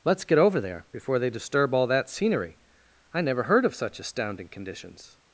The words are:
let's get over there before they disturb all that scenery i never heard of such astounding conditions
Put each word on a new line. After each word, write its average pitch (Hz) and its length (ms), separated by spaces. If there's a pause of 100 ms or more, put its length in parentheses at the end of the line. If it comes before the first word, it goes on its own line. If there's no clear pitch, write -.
let's 185 220
get 156 140
over 185 200
there 90 320
before 127 280
they 123 100
disturb 131 460
all 127 100
that 131 240
scenery 127 480 (560)
i 165 80
never 131 220
heard 208 220
of - 100
such - 260
astounding 104 480
conditions - 720 (160)